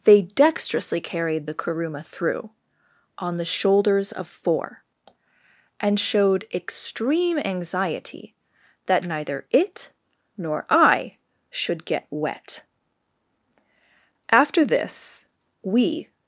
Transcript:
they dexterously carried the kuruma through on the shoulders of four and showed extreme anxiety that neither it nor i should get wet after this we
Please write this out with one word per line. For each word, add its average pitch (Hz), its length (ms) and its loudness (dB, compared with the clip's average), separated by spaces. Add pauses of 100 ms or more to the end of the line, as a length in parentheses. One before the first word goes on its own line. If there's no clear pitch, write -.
they 208 200 8
dexterously - 760 0
carried 165 480 -4
the 151 100 -8
kuruma 160 500 -6
through 160 460 -4 (680)
on 175 180 -4
the 170 80 -4
shoulders 196 680 2
of 180 140 -8
four - 560 -4 (960)
and 208 180 2
showed 196 540 2
extreme 311 880 -2
anxiety 180 960 -6 (520)
that 175 180 2
neither 151 460 -6
it - 400 2 (460)
nor 156 320 -4
i 240 480 2 (340)
should - 340 -4
get - 260 -6
wet - 540 -6 (1700)
after 294 320 4
this - 640 -2 (360)
we 190 460 0 (200)